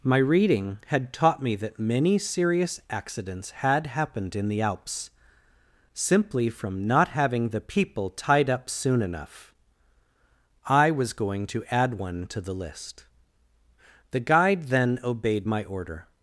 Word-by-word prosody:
My 130 0 +4
reading 135 - +3
had 130 -4 -2
taught 160 -2 +3
me 115 -4 0
that 110 +1 -9
many 130 - +2
serious 175 -3 0
accidents 95 +1 -8
had 140 +3 +1
happened 130 - -4
in 100 0 -2
the 105 +1 -1
Alps 95 - -4 0.8
simply 145 - +2
from 105 -3 -6
not 165 +9 +5
having 125 -7 0
the 110 -1 -4
people 150 - -2
tied 145 +8 +3
up 125 0 -2
soon 130 -3 +1
enough; 85 -8 -9 1.1
I 145 +3 +6
was 130 -8 -1
going 100 -1 -4
to 110 +2 -6
add 125 0 +2
one 90 -3 -7
to 110 - -7
the 95 0 -8
list. 90 -4 -11 1.1
The 130 - -1
guide 165 +7 +4
then 125 -1 +2
obeyed 110 -4 -2
my 105 -1 -2
order. 90 -5 -10
120 Hz, 145 wpm, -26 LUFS, 100-145 Hz, 1.1 s, I